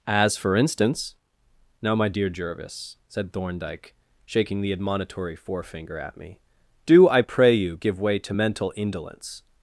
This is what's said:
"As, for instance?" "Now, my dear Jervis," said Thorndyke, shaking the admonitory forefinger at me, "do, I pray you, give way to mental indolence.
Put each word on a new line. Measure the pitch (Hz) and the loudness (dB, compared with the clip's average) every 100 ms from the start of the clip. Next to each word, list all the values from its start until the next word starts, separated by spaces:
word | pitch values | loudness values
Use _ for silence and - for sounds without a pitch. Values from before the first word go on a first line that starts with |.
| - | 0
"As, | 104 107 | 2 2
for | - 98 | 2 0
instance?" | 98 151 - 110 170 - - _ _ _ _ _ _ | 2 2 2 0 0 -10 -16 _ _ _ _ _ _
"Now, | 110 | -2
my | 110 107 | 0 0
dear | 101 98 | 0 -4
Jervis," | 85 85 85 - - - - _ | -4 -8 -10 -14 -14 -18 -20 _
said | - 92 | -8 -6
Thorndyke, | 98 92 90 78 80 - _ _ _ | -6 -6 -6 -8 -12 -16 _ _ _
shaking | - 113 107 98 | -4 -2 0 -2
the | 101 | -2
admonitory | 92 98 98 92 - 90 | -2 -2 -4 -4 -8 -10
forefinger | 82 - 92 - 82 80 80 | -10 -8 -8 -8 -14 -12 -10
at | - - | -12 -14
me, | - - _ _ _ _ - | -20 -20 _ _ _ _ 6
"do, | 170 185 | 8 10
I | 127 | 6
pray | 120 - 127 | 2 4 6
you, | 117 90 | 6 0
give | 82 110 92 | -2 -4 0
way | 104 101 | -2 -2
to | - | -2
mental | 101 107 104 95 - | -2 0 0 -6 -4
indolence. | 104 92 76 - - - _ _ | -6 -6 -12 -16 -18 -18 _ _